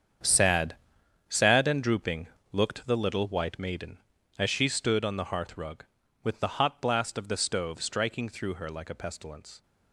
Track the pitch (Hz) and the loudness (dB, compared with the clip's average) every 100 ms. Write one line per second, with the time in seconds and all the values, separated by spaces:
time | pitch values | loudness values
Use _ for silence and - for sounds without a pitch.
0 | _ _ - - 95 87 80 - _ _ | _ _ 2 6 6 6 0 -6 _ _
1 | _ _ _ - 107 123 139 147 120 110 | _ _ _ 4 6 6 4 2 2 0
2 | - 82 82 _ _ 98 110 - - 117 | 0 -6 -8 _ _ 0 0 0 -2 0
3 | 101 98 101 95 85 - 92 87 82 95 | 2 0 0 -2 -2 -4 -6 -6 -10 -16
4 | _ _ _ - 98 - 135 - 123 110 | _ _ _ -2 0 2 0 2 2 2
5 | 104 98 90 92 85 - 78 78 - _ | 0 -4 -4 -4 -4 -8 -10 -10 -18 _
6 | _ _ 113 - - - 143 - 123 117 | _ _ -4 -2 -4 0 0 0 0 0
7 | 117 - 101 101 - 98 82 82 - 107 | 0 -6 -6 -2 0 0 -2 -6 -4 -2
8 | 113 - 117 - 101 85 80 80 78 82 | -2 -2 -8 -6 -6 -6 -8 -8 -10 -8
9 | 87 - 80 76 - - _ _ _ | -10 -10 -14 -16 -18 -20 _ _ _